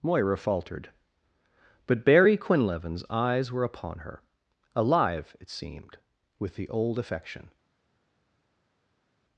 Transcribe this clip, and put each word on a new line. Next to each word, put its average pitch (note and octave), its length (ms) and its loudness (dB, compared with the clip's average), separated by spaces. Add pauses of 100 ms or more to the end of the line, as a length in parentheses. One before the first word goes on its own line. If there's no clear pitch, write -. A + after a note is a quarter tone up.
Moira A#2 340 2
faltered. F2+ 520 -4 (960)
But A#2+ 200 0
Barry F#3+ 320 8
Quinlevin's F2 720 0
eyes B2 420 -2
were B2 120 -2
upon E2 360 -8
her, - 220 -14 (540)
alive, A2+ 640 0
it - 100 -20
seemed, - 480 -14 (420)
with F#2+ 160 -6
the G2 140 -8
old A2+ 280 -2
affection. - 540 -8 (1900)